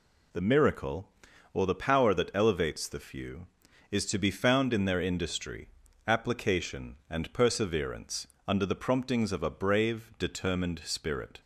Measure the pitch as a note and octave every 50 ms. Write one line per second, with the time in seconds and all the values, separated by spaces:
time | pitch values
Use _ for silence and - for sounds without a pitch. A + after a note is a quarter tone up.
0 | _ _ _ _ _ _ _ F2 F2+ G#2 C3 D3+ C#3+ G2+ - - - C#2 C#2 F2+
1 | G2+ _ _ _ - - - - - _ _ F#2 F#2+ F#2 F2+ - - - C3+ C#3
2 | B2+ G#2+ F#2 E2+ E2+ - - G2 G#2+ A2+ G2 E2+ E2+ D2+ C#2+ - - - - C#2+
3 | - - - C2+ C2 B1+ C2 D#2+ F2+ - _ _ _ _ _ - _ _ G#2 G2+
4 | - - - G2 F#2 G2+ F#2 - - B2 B2+ C3+ C3+ B2+ A#2 G2+ G2 F#2+ F#2 F2+
5 | E2+ F#2 F2+ F2 F2 D#2+ - - - - A1+ - - - _ - _ - _ _
6 | _ - A2+ A2+ - A#2+ A#2+ - - A2 F#2 F2 - - - C#2 B1+ A#1+ A#1+ -
7 | _ _ D#2+ E2 D#2+ - _ - B2 A#2 - - A2 F2+ D#2+ D#2 C#2 B1+ A#1+ A1+
8 | G#1 - - - - _ _ _ _ - G2 G2 G2 F#2 F#2 - - - C3 C3
9 | B2 - B2+ A#2 A2 F#2+ G2 D#2+ D#2+ D2+ C#2+ - F#2+ G2 G2+ G#2+ A2 A2+ A#2 A2
10 | A2+ - - _ F#2 F2 - - - F#2+ F#2 F2+ F2+ F2 E2+ D#2+ - - - -
11 | - E2 C#2+ B1+ A1 - - - _